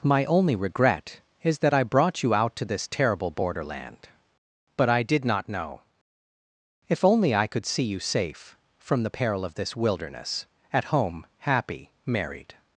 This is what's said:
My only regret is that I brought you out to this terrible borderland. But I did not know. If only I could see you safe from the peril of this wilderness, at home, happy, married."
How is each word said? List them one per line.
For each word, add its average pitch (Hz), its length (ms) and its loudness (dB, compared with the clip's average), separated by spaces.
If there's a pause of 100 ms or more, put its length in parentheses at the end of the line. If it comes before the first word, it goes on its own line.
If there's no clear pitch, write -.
My 139 220 4
only 165 300 4
regret 98 640 0 (220)
is 160 160 0
that 143 160 2
I 135 80 2
brought 139 400 2
you 120 100 2
out 110 220 2
to - 100 -6
this 101 220 -4
terrible 98 420 0
borderland. 76 800 -6 (680)
But 123 140 4
I 120 140 4
did 143 200 0
not 107 240 0
know. 82 340 -8 (1080)
If 185 160 0
only 190 300 4
I 104 100 4
could 110 220 -6
see - 160 -2
you 101 160 -2
safe - 580 -6 (220)
from 127 240 0
the 107 80 -2
peril 104 340 -2
of 87 120 -8
this 98 200 -6
wilderness, 82 720 -4 (240)
at 131 140 0
home, 90 420 -2 (120)
happy, 120 520 -4 (140)
married." 92 500 -6 (240)